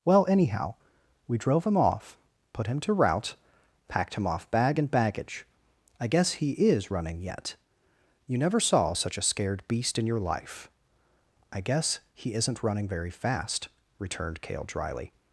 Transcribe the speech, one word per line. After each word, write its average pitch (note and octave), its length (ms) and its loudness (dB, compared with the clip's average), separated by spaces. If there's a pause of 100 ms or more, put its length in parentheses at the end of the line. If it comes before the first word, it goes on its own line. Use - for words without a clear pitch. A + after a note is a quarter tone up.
"Well, F#3 240 6
anyhow, D3 480 2 (520)
we A#2+ 100 0
drove C#3+ 280 2
him G#3 140 2
off, G#2 400 2 (360)
put - 140 -4
him C3 140 -2
to G#3+ 120 0
rout, A2 420 2 (520)
packed - 280 -2
him G2+ 100 -2
off E2+ 240 -4
bag C3 300 2
and C#3+ 100 0
baggage. - 560 -2 (540)
I B2 80 -4
guess E3+ 260 2
he C#3+ 200 -2
is D3+ 400 2
running E2+ 300 -4
yet. - 360 -10 (720)
You B2+ 100 -2
never F#3 240 2
saw F2+ 320 4
such - 240 -4
a - 60 -4
scared G2 440 -2
beast A#2 320 -2
in A2+ 80 0
your A#2 120 0
life." - 520 -6 (800)
"I G2+ 100 -6
guess C3 380 -2 (140)
he - 220 -8
isn't A2+ 280 -2
running G#2 260 0
very F2 220 -4
fast," - 580 -4 (300)
returned F2 440 -6
Cale - 220 -6
dryly. C#2+ 500 -6 (180)